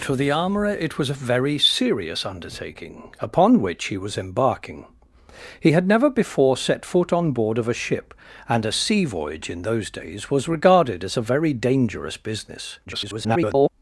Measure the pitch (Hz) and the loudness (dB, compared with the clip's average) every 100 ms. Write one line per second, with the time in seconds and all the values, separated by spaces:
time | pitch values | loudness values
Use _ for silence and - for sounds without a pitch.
0 | - 131 139 151 185 202 208 202 160 - | -2 0 0 0 0 0 -2 -2 -4 -2
1 | 135 139 123 123 135 147 - - 254 135 | -4 -4 0 0 0 2 2 2 0 0
2 | 82 90 107 92 80 - 82 - 80 - | -2 -6 -6 -8 -12 -12 -12 -12 -16 -16
3 | - - 113 - 196 240 92 85 - 98 | -20 -10 -2 4 6 6 4 -4 -6 -6
4 | 104 107 95 92 131 101 - 73 - _ | -6 -6 -4 0 0 0 -8 -16 -18 _
5 | _ _ - - - - 165 156 185 220 | _ _ -20 -20 -20 2 4 4 4 4
6 | 285 254 - - 131 127 - 143 - 180 | 4 2 -2 4 4 4 0 -2 0 0
7 | 175 175 170 120 110 113 117 117 - - | 2 0 0 0 0 0 -2 -4 -4 -4
8 | - - - - - 120 110 - - 214 | -6 -20 -20 -20 -2 0 0 -2 0 2
9 | 165 90 73 80 - 87 95 113 92 - | 0 -2 -6 -8 -10 -6 -4 -4 -4 -10
10 | - 98 - 139 143 165 185 185 139 90 | -12 -12 -2 -2 0 4 6 6 4 -4
11 | 95 - 110 135 165 123 123 135 117 78 | -4 -4 0 0 0 0 2 2 2 -2
12 | 76 - 107 107 - - - - - 117 | -10 -10 -8 -8 -10 -14 -14 -16 -12 -8
13 | 104 110 107 143 110 139 143 _ | -6 -6 -2 0 2 2 2 _